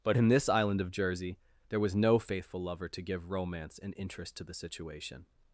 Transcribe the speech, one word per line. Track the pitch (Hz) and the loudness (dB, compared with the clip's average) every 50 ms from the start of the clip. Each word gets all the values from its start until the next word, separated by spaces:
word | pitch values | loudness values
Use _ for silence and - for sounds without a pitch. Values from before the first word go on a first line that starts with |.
| _ | _
But | 110 104 | 4 4
in | - 117 113 | 6 8 8
this | 123 143 - - | 6 6 6 4
island | 98 110 107 101 98 98 | 4 4 4 2 2 0
of | 95 90 | -2 -2
Jersey | 92 - 98 92 92 90 92 90 90 _ _ _ _ _ _ _ | -2 -2 0 0 0 -2 -4 -8 -8 _ _ _ _ _ _ _
there | 110 107 | 0 0
was | 104 98 92 | 0 2 4
no | 104 107 113 113 113 | 4 6 6 6 6
faithful | - - 101 92 87 - - 92 | 4 0 -6 -6 -4 -6 -8 -6
lover | 90 87 87 87 92 82 | -6 -6 -6 -6 -8 -8
to | - - | -8 -10
give | 90 98 92 90 82 87 | -6 -6 -6 -6 -4 -4
romance | 98 95 92 90 87 82 78 78 - - | -4 -2 -2 -2 -4 -6 -8 -10 -12 -12
and | - 98 - | -12 -10 -8
interest | - 98 90 - - 85 - - | -8 -10 -8 -8 -10 -12 -12 -12
to | - 87 | -12 -12
the | 80 85 | -12 -12
situation. | - - 82 - - 82 80 76 76 - - 64 64 - _ _ _ _ _ | -12 -10 -12 -10 -10 -10 -10 -10 -12 -12 -14 -14 -16 -18 _ _ _ _ _